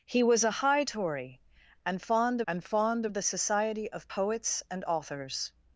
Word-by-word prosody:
He 245 -1 +3
was 235 -1 +6
a 225 - +5
High 280 +6 +4
Tory, 150 - -4 0.5
and 180 0 -2
fond 235 +3 +2
and 170 0 -3
fond 220 +1 +1
of 215 - -3
the 205 - -3
society 210 +3 +1
of - - -12
poets 215 +3 -1
and 185 +2 -6
authors. 145 -5 -4
210 Hz, 165 wpm, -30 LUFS, 175-230 Hz, 0.5 s, was